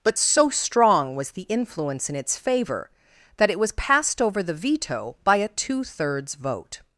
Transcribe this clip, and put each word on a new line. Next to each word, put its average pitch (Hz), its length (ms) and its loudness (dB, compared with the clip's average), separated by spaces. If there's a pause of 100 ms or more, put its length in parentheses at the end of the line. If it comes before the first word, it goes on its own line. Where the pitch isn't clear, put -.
But 220 160 0
so 302 320 4
strong 180 640 2
was 135 160 -6
the 180 160 -12
influence 160 640 -4
in 147 60 -6
its 139 220 -4
favor 240 520 -2 (480)
that 208 140 6
it 170 80 -4
was 214 140 0
passed - 480 0
over 208 220 0
the 170 100 -4
veto 156 720 -4
by 196 140 6
a 208 120 -2
two 262 340 -4
thirds 143 520 -6
vote. 131 460 -8 (160)